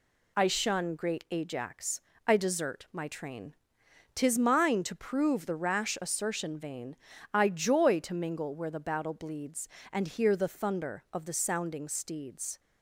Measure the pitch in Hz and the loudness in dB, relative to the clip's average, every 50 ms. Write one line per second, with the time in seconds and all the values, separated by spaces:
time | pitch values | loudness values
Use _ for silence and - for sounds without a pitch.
0 | _ _ _ _ _ _ _ 202 196 190 - - - 226 196 185 175 170 165 156 | _ _ _ _ _ _ _ 2 2 4 2 0 0 0 0 0 0 -2 -4 -2
1 | - 170 165 151 - _ 175 165 156 170 160 131 120 - - - - - - - | -2 -2 -2 -2 -4 _ -4 -4 -4 -2 -4 -6 -6 -6 -8 -8 -6 -6 -6 -6
2 | _ _ _ _ _ - 220 208 185 185 180 165 160 135 - _ - _ - 175 | _ _ _ _ _ 4 4 4 4 0 -2 -2 -4 -4 -6 _ -14 _ -8 -8
3 | 151 151 - - 165 143 131 113 95 - - _ _ _ _ _ _ _ _ - | -8 -8 -8 -10 -10 -8 -8 -10 -10 -12 -14 _ _ _ _ _ _ _ _ -20
4 | _ _ _ - 254 254 233 240 240 233 254 302 339 320 247 190 175 - 185 - | _ _ _ 2 2 4 4 4 4 6 6 6 6 6 4 2 0 -2 -8 -10
5 | - - - 269 294 302 277 202 160 180 165 156 170 175 185 208 220 220 - - | -10 -4 0 2 2 2 2 0 0 -4 -4 0 0 0 2 0 0 -2 -4 -4
6 | 180 - - - 202 214 214 - - 165 156 151 156 147 135 127 120 127 - _ | -4 -4 -2 -2 -2 -2 -2 -2 -4 -6 -6 -6 -8 -8 -8 -8 -8 -10 -12 _
7 | _ - - - - _ - 208 208 202 180 156 160 208 262 311 339 277 196 165 | _ -20 -20 -20 -12 _ 4 4 4 4 4 0 2 4 6 8 8 6 6 4
8 | - - 175 175 170 165 165 156 156 147 143 160 170 160 156 156 151 165 156 156 | 0 -2 -4 -2 -2 -2 -2 -4 -4 -4 -4 -4 -6 -6 -6 -6 -4 -2 -2 -2
9 | 156 160 160 - 160 156 156 147 143 147 165 - - - - - - - - 196 | -2 -4 -6 -6 -8 -8 -6 -8 -8 -8 -8 -10 -10 -10 -14 -20 -18 -6 -4 -2
10 | 196 160 - - 226 214 202 175 190 175 - - - 202 196 185 160 135 104 - | -2 -2 0 2 4 4 4 4 2 -2 -2 -4 -2 -2 -2 -2 -4 -6 -8 -10
11 | _ _ - 180 160 170 160 - - - 180 170 175 170 160 143 147 156 - - | _ _ -8 -8 -6 -4 -4 -2 0 0 0 0 -2 -2 -4 -6 -8 -6 -8 -8
12 | - - 165 151 143 127 - - - - - _ _ _ _ _ | -6 -6 -8 -8 -8 -10 -10 -10 -8 -8 -8 _ _ _ _ _